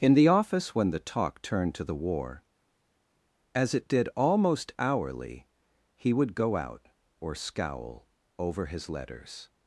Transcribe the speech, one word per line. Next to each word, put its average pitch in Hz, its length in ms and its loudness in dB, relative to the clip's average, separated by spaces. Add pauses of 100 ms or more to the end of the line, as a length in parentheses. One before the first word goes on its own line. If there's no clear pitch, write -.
In 135 140 8
the 151 140 10
office 185 440 2
when 104 160 2
the 80 80 -2
talk - 460 -4
turned 90 320 -2
to - 80 -8
the 73 180 -6
war, 73 400 -4 (1120)
as 127 200 0
it - 160 -2
did 127 260 2
almost 170 640 2
hourly, 65 640 -4 (520)
he 120 160 0
would 123 200 0
go 113 220 0
out 64 320 -8 (320)
or 80 160 -6
scowl 62 720 -8 (320)
over 87 280 -4
his 80 200 -8
letters. 65 600 -12 (160)